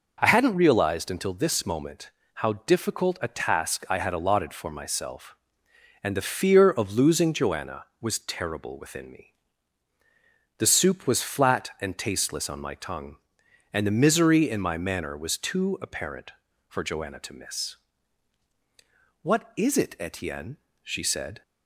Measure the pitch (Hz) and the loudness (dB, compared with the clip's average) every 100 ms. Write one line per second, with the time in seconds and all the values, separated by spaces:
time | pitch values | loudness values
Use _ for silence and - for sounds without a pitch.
0 | _ - 113 208 262 180 170 107 80 82 | _ 0 4 4 4 6 6 6 4 0
1 | - 90 98 92 160 - 101 80 71 71 | -6 -6 -6 -4 -2 -2 -4 -6 -8 -14
2 | - _ _ - 110 107 - 175 - - | -20 _ _ -4 -2 -2 2 2 2 -2
3 | 185 180 120 - - 90 80 - - 92 | -2 -2 -8 -4 0 0 0 -6 -4 -4
4 | 95 87 90 101 76 - 82 73 71 - | -2 -2 0 0 0 -10 -12 -10 -8 -6
5 | 69 65 - - _ _ _ _ _ _ | -8 -12 -18 -20 _ _ _ _ _ _
6 | 101 98 - - 190 190 196 - 98 107 | -4 -4 -4 -2 6 8 8 6 0 4
7 | 143 165 165 151 113 78 67 71 - _ | 4 6 2 2 0 0 -6 -14 -18 _
8 | 113 - - - 85 78 62 69 - - | -6 -6 -8 -6 -6 -6 -10 -12 -12 -12
9 | 65 65 - _ _ _ _ _ _ _ | -14 -18 -20 _ _ _ _ _ _ _
10 | _ _ _ _ _ _ 110 - 185 185 | _ _ _ _ _ _ 2 4 4 2
11 | - 117 - - 131 120 - - 98 90 | 0 0 -2 2 4 4 -4 -8 -8 -6
12 | 110 92 - 76 - 71 71 71 - 82 | -4 -2 -4 -4 -8 -8 -10 -10 -10 -10
13 | 71 73 _ _ _ _ _ 104 101 107 | -10 -18 _ _ _ _ _ -2 0 4
14 | 147 160 160 160 143 107 92 82 92 92 | 4 6 6 4 4 0 -2 -2 -2 -4
15 | 76 73 80 - - 185 190 190 - - | -4 -8 -6 -6 -4 -2 -2 -4 -8 -8
16 | 78 65 - - _ _ _ - 80 80 | -8 -8 -14 -20 _ _ _ -8 -4 -6
17 | 76 67 - 64 65 - - - _ _ | -6 -10 -16 -16 -12 -8 -8 -10 _ _
18 | _ _ _ _ _ _ _ _ _ _ | _ _ _ _ _ _ _ _ _ _
19 | _ _ 156 220 - - 233 208 - - | _ _ -2 -2 -2 -2 0 2 0 -4
20 | 85 - 85 71 82 151 _ _ - - | -10 -6 -8 -6 -10 -14 _ _ -10 -6
21 | 78 - 69 113 _ _ | -4 -4 -6 -12 _ _